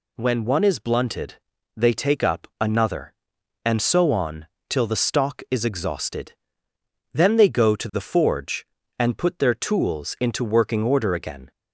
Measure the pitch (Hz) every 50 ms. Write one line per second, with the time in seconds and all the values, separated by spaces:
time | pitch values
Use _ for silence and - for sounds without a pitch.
0 | _ _ _ - 110 123 120 120 110 110 131 160 202 208 170 - _ 117 117 120
1 | 127 117 - 87 76 69 - _ _ _ _ _ _ _ _ 107 113 120 113 -
2 | - 139 147 - - 95 82 - - _ _ _ 110 107 107 113 113 107 92 71
3 | 67 - _ _ _ _ _ _ _ _ _ _ _ 117 113 110 - - - 180
4 | 180 156 117 98 85 78 80 78 76 _ _ _ _ _ - 135 120 101 110 -
5 | - - - 147 135 143 - - - _ 131 117 107 120 101 85 85 87 76 71
6 | - - - 78 71 - - _ _ _ _ _ _ _ _ _ _ _ _ _
7 | _ _ - 131 170 202 226 226 214 170 117 123 113 110 107 - - 104 - 101
8 | - - - 175 160 113 76 71 71 - - - - _ _ _ _ _ _ -
9 | 120 117 113 - - 175 - _ 139 127 117 _ - - 214 196 127 92 80 76
10 | 82 - - _ 127 120 110 - 123 107 107 117 110 - 117 107 110 120 139 135
11 | 113 98 90 85 - 82 69 69 65 65 _ _ _ _